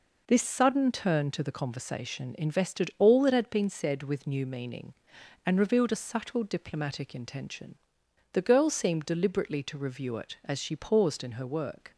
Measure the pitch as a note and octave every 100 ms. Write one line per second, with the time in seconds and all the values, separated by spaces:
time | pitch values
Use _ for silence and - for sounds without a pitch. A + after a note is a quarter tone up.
0 | _ _ - A#3+ - - C4 C4+ C4+ -
1 | G3 D#3 C#3+ - C3+ - C3 A#2+ - -
2 | A#2 - B2+ B2 D#3 F3+ F#3 - F3 -
3 | G#3 B3+ C#4 B3+ A#3 G#3+ G3+ - D#3 C#3
4 | C#3 C#3+ - C#3 C3 B2+ B2 - - -
5 | _ - - - - F#3 G3+ B3 A#3+ -
6 | - A3+ - A#3+ G#3+ F3 - D#3 D3 -
7 | C#3+ C3 A#2 C#3 C#3 - - - _ _
8 | _ _ _ - F3+ B3+ D#4 - F#3+ E3
9 | D3 E3+ F#3+ F#3+ - D3+ - D3 C#3 B2+
10 | B2+ A2+ - - - C#3 - D#3 - A3
11 | F3 - B2 A2+ B2+ D#3 B2+ - -